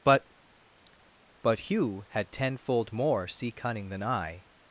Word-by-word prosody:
But 140 -1 +8 1.2
but 115 -2 +3
Hugh 105 - +1
had 105 -4 -2
tenfold 130 -3 0
more 125 +7 +2
sea 120 -1 -2
cunning 110 -4 -5
than 95 0 -7
I. 90 -7 -2
115 Hz, 130 wpm, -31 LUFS, 100-130 Hz, 1.2 s, But